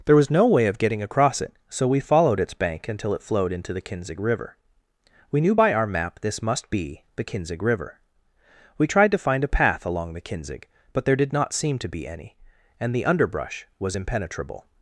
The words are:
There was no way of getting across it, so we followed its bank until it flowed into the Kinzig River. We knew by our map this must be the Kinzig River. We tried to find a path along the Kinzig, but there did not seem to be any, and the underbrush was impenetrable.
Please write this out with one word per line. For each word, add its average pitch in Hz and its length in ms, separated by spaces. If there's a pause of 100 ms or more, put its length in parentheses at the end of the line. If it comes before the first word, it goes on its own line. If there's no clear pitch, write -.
There 151 100
was 147 160
no 185 160
way 139 180
of 101 140
getting 107 240
across 139 380
it, - 120 (160)
so - 180
we 135 120
followed 151 400
its 90 160
bank 82 320
until 107 260
it - 100
flowed 95 300
into 87 180
the 90 100
Kinzig 87 380
River. 107 380 (720)
We 147 120
knew 190 140
by 214 200
our 110 140
map 87 340
this 107 200
must - 280
be 80 340 (140)
the 117 80
Kinzig 85 360
River. 101 380 (760)
We 151 100
tried 202 240
to 202 60
find 135 260
a 139 100
path 120 320
along 85 280
the 85 80
Kinzig, 69 480 (240)
but 131 120
there 135 120
did 139 160
not 147 200
seem 143 260
to 92 100
be 80 180
any, 82 300 (420)
and 120 160
the 120 100
underbrush 104 600 (100)
was 95 200
impenetrable. 82 720 (140)